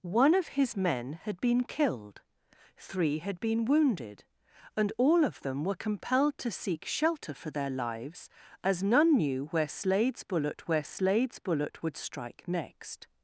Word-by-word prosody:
One 235 - +5
of 365 -6 0
his 270 -4 +2
men 145 -9 -1
had 190 +3 -7
been 245 +2 +3
killed, 125 - -2 0.5
three 160 -5 -1
had 185 +2 -6
been 225 +2 0
wounded, 225 - +2 0.5
and 210 -1 +1
all 310 +7 +6
of 285 - -1
them 135 +1 -3
were 195 +3 -1
compelled 255 +8 0
to 240 - -2
seek 185 -4 -4
shelter 310 - -1
for 155 +3 -9
their 140 -2 -3
lives 125 +3 -5 0.4
as 190 -1 +1
none 280 +8 +6
knew 140 - -1
where 160 -2 0
Slade's 195 - 0
bullet 160 -3 -3
where 160 -2 +1
Slade's 200 - 0
bullet 165 -2 -3
would 160 -3 -3
strike 120 -1 -8
next. 175 -4 -6
190 Hz, 160 wpm, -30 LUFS, 150-245 Hz, 0.5 s, all